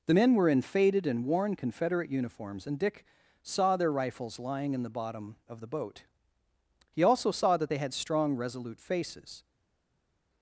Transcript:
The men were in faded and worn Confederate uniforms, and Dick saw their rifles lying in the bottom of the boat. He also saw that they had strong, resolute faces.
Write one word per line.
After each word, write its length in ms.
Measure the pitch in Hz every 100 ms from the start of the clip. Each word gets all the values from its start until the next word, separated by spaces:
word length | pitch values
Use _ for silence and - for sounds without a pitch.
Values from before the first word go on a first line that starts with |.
| -
The 60 |
men 240 | 170 247
were 140 | 233 175
in 120 | 131
faded 460 | - 196 196 196 165
and 180 | 117
worn 300 | 123 175 208
Confederate 560 | 190 123 - 170 175 156
uniforms, 560 | 135 117 - 104 98 139
and 120 | 143
Dick 260 | 202 - _ _ _ _
saw 340 | - - 190 185
their 140 | 170
rifles 480 | 139 131 - 117 -
lying 340 | 123 139 143
in 100 | 131
the 60 | 120
bottom 480 | 113 110 113 104 110 _
of 120 | 117
the 60 | 113
boat. 380 | 151 107 - _ _ _ _ _ _ _ _ _
He 100 | -
also 280 | 180 247 220
saw 260 | - 202 175
that 140 | 151
they 100 | 139
had 160 | 139
strong, 400 | - - 156 151
resolute 460 | 131 123 123 120 110
faces. 680 | - 180 156 - - - _ _ _ _ _ _ _ _ _ _